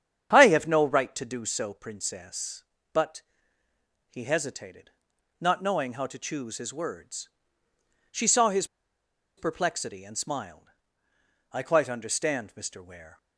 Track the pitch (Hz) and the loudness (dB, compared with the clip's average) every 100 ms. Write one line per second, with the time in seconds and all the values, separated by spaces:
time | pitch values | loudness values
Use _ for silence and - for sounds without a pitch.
0 | _ _ _ 240 262 151 156 156 147 135 | _ _ _ 10 10 8 4 2 4 2
1 | 127 - 123 123 110 - 107 101 113 104 | 0 -8 -8 -8 -6 -6 -6 -8 -14 -10
2 | - 95 90 - - - _ _ _ 156 | -10 -10 -12 -10 -10 -12 _ _ _ -2
3 | 151 - _ _ _ _ _ _ _ _ | -2 -6 _ _ _ _ _ _ _ _
4 | _ 127 120 160 143 - 98 87 _ _ | _ -12 -2 -2 -2 -12 -18 -18 _ _
5 | _ _ _ _ 170 180 190 185 131 120 | _ _ _ _ 0 0 0 -2 -2 -4
6 | 131 135 - 151 117 - 117 139 160 90 | -8 -8 -8 -8 -8 -8 -10 -6 -8 -8
7 | - - - _ _ _ _ _ _ _ | -14 -14 -14 _ _ _ _ _ _ _
8 | _ - 220 240 226 190 - _ _ _ | _ -2 2 4 4 2 -4 _ _ _
9 | _ _ _ _ 170 - 175 - 117 98 | _ _ _ _ -6 0 -2 -2 -8 -10
10 | 98 110 - 139 95 80 _ _ _ _ | -10 -8 -4 -6 -6 -16 _ _ _ _
11 | _ _ _ _ _ 127 - 165 127 120 | _ _ _ _ _ -8 2 2 4 -6
12 | 110 - 156 135 101 - - 98 90 87 | -4 -2 -2 -2 -6 -12 -12 -12 -18 -18
13 | 82 85 _ | -20 -20 _